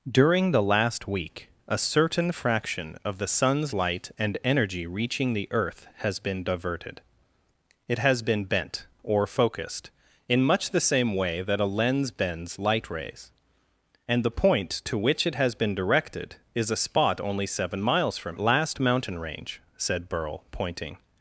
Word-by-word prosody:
"During 170 +9 +6
the 110 - +4
last 105 +3 +2
week, 95 -5 -6 0.2
a - - 0
certain 170 +3 +3
fraction 110 - -2
of 100 -2 -4
the 100 - -3
Sun's 135 +4 +2
light 90 -2 -2
and 105 -2 -1
energy 105 -11 +1
reaching 120 +7 -1
the 100 -3 -3
Earth - - -2
has - - -3
been 95 -2 -4
diverted. 90 -2 -5 0.9
It 120 -1 0
has 130 -2 +4
been 105 -3 0
bent - - -2 0.2
or 105 -1 +1
focused 120 -3 -1 0.4
in 125 +1 +5
much 135 +9 +3
the 180 - +3
same 125 - +3
way 90 -2 -1
that 100 +2 -1
a 105 - +3
lens 120 +6 0
bends 85 0 -4
light 110 +2 +1
rays 80 -2 -9 0.7
and 120 0 +2
the 120 -1 -2
point 195 -1 +3
to 120 - -3
which 135 +11 +2
it 170 - -1
has 130 -4 +2
been 105 -2 -1
directed 95 -1 0 0.2
is 115 -1 0
a 110 - 0
spot - - +2
only 100 -1 -2
seven 100 0 -3
miles - - +2
from - - -8
last 125 +9 +2
mountain 125 -8 +1
range," 80 -2 -8 0.2
said 90 0 -1
Burl, 80 -4 -5
pointing. 85 0 -6
110 Hz, 165 wpm, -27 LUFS, 95-130 Hz, 0.9 s, During